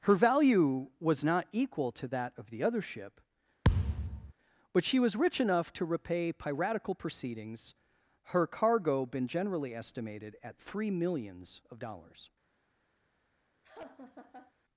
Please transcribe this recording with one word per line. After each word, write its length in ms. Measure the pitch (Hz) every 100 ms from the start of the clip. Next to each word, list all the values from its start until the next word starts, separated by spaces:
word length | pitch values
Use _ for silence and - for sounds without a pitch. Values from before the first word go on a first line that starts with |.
Her 100 | -
value 720 | 196 233 269 277 208 147 131 131 _
was 280 | 160 147 147
not 200 | 175 -
equal 400 | 214 269 - 131
to 160 | - 127
that 240 | 127 123 -
of 120 | 104
the 140 | 113
other 160 | 180 165
ship, 400 | - 113 98 _ _ _ _ _ - - - - - - - - _ _ _
but 100 | 180
she 160 | - 262
was 160 | 240 214
rich 240 | 349 -
enough 320 | 226 175 170
to 100 | -
repay 460 | 165 165 - 175 170
piratical 640 | 160 156 143 185 226 -
proceedings, 800 | 185 165 - 127 110 107 113 - _ _ _ _ _ -
her 180 | 180 160
cargo 600 | - 226 233 156 135 127
been 200 | 135 127
generally 480 | 170 202 175 131
estimated 600 | 113 113 - 110 107 107 104
at 160 | 120 -
three 320 | - 202 214
millions 720 | 180 170 165 104 90 87 - _
of 80 | 117
dollars. 520 | 113 95 80 - - _ _ _ _ _ _ _ _ _ _ _ _ _ _ 453 294 - 254 - - 254 - _ _